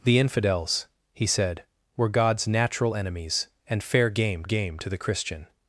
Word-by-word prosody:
The 125 -1 +6
infidels, 105 -10 +2 0.3
he 110 - -2
said, 95 -2 +1 0.3
were 115 -2 +1
God's 110 0 +3
natural 115 +1 +1
enemies 85 -5 -2 0.2
and 105 -3 -2
fair 120 -3 +4
game 105 -6 -1
game 95 -4 -2
to - - -7
the - - -4
Christian. 80 +2 -4
105 Hz, 160 wpm, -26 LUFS, 90-115 Hz, 0.3 s, The